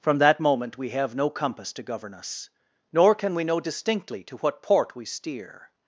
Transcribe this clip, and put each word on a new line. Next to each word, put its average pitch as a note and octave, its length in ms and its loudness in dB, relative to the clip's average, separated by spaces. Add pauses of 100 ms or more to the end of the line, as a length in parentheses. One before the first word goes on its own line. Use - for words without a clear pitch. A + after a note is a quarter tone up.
From D3 160 2
that D3 240 6
moment B2 380 0
we B2+ 140 -8
have C3 220 -2
no C#3 160 0
compass C3 440 -4
to - 100 -12
govern G#2 300 -10
us; - 360 -14 (440)
nor F3+ 220 6
can G3 200 -4
we E3+ 80 -2
know E3 160 0
distinctly D#3+ 640 -4
to - 120 -16
what - 260 -2
port E3+ 320 4
we A#2+ 100 -12
steer. - 680 -12 (160)